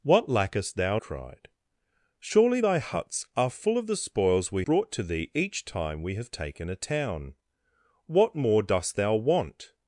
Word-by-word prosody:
"What - - +5
lackest 100 0 -1
thou 95 +3 +1
cried. 65 - -9 0.7
"Surely 240 +3 +4
thy 195 -8 +3
huts - - -5
are 125 +1 +2
full 215 - -1
of 240 - -2
the 215 -1 -1
spoils 95 - +1
we 95 -2 -2
brought - - +1
to - - -3
thee 80 -1 -4
each 180 +7 -1
time 80 -3 -6
we 95 +3 -5
have 120 +2 -9
taken 80 +3 -8
a 95 - -5
town. 110 - -4 0.7
What 195 +6 +4
more 110 -8 +3
dost 90 -3 0
thou 105 +1 +2
want? 110 0 0
105 Hz, 170 wpm, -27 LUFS, -, 0.7 s, What